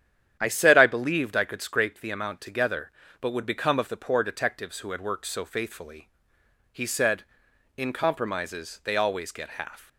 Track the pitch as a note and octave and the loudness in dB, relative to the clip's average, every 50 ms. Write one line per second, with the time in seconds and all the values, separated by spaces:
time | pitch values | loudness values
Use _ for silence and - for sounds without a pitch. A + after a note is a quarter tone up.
0 | _ _ _ _ _ _ _ _ A2 A#2 - - - D#3+ D3 C#3+ C3 A#2+ B2 A#2+ | _ _ _ _ _ _ _ _ 0 0 0 6 8 10 10 10 8 8 6 -2
1 | B2 C#3+ E3+ E3 C3+ G#2+ A2 A2 G#2 - G#2 G2 - - - A#2+ G#2+ G#2+ - - | -2 0 0 -2 -2 0 0 0 0 0 -4 -10 -10 -2 0 0 0 0 -2 -10
2 | - A2 G#2 G2+ G#2 G2+ F#2+ - - - G2+ A#2+ B2 A#2 G2+ D#2 D2 - _ - | -10 -8 -6 -6 -6 -8 -8 -10 -14 -8 -2 0 0 0 0 -4 -8 -12 _ -20
3 | - - - _ - B2 A#2+ B2 A2+ A2 A2+ - - D3+ D3 C3 A#2 - A2+ - | -20 -20 -14 _ -4 -2 -2 -2 -2 -4 -6 0 0 2 2 2 0 -2 -8 -10
4 | - - C3 A#2+ A2 G#2 - - - A#2 - - G#2 F2 - - - G2+ F#2 F2+ | -2 0 2 2 2 0 -2 -2 -4 -4 -2 -6 -12 -12 -10 -10 -8 -8 -8 -6
5 | F#2+ G#2 G2+ - - - - G#2+ F2+ - - A2 A2+ A2 - - E2+ D2+ D#2 D#2+ | -4 -6 -6 -6 -6 -8 -6 -6 -8 -6 -6 -6 -6 -6 -10 -14 -14 -14 -16 -18
6 | - _ _ _ _ _ _ _ _ _ _ _ _ _ _ - B2 A#2 - - | -20 _ _ _ _ _ _ _ _ _ _ _ _ _ _ -8 -6 -4 0 2
7 | C3 A2+ G#2+ G2+ - _ _ _ _ _ _ _ _ _ _ - C3 B2+ B2 - | 2 2 2 0 -6 _ _ _ _ _ _ _ _ _ _ -6 -6 -6 -2 0
8 | - E3 D#3 - A#2+ G#2 G2 F2+ F2 - F#2+ E2+ D#2+ - - - _ G#2+ G#2 G#2 | 0 0 2 0 -4 -2 -2 -4 -4 -6 -8 -10 -10 -12 -16 -8 _ 0 2 2
9 | G#2+ G#2 F#2+ F#2 E2+ - - - D#2 - - - F2 - - - - - _ | 2 2 0 -2 -8 -8 -10 -10 -12 -10 -8 -10 -10 -10 -12 -18 -20 -20 _